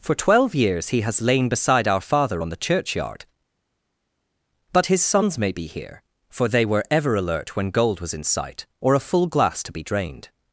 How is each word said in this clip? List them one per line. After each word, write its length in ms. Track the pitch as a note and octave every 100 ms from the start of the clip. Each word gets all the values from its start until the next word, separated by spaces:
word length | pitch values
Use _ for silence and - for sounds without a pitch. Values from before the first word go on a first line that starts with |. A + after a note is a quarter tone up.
For 140 | -
twelve 400 | D3+ - A3+ C4
years 340 | C#3+ G#2+ F2 -
he 120 | B2
has 200 | G#2+ -
lain 260 | A#2 C3 B2
beside 400 | A#2 - B2+ G#2
our 140 | F#2+
father 420 | - D3 C3+ F2
on 100 | E2
the 60 | E2+
churchyard, 680 | - F3+ - F#2 B1 G#1 - _ _ _ _ _ _ _ _ _ _ _ _ _ _
but 140 | F3+ F3+
his 180 | F#3
sons 340 | - G3+ G#3 -
may 140 | G2+
be 140 | F2+ E2
here, 360 | D#2+ - - _ _ _
for 180 | - A#2+
they 160 | A#2+
were 220 | A2 G#2 -
ever 240 | D#3 C#3+
alert 420 | G#2 F2+ D#2+ - -
when 140 | G2
gold 300 | A2+ A#2 F#2+
was 140 | E2+
in 100 | D#2
sight 420 | D2+ - C#2 - - _
or 140 | C3
a 60 | C3+
full 260 | - F3+ F3
glass 360 | D3 G2+ -
to 80 | -
be 120 | E2
drained. 460 | D#2 G2+ E2+ C2+ - _ _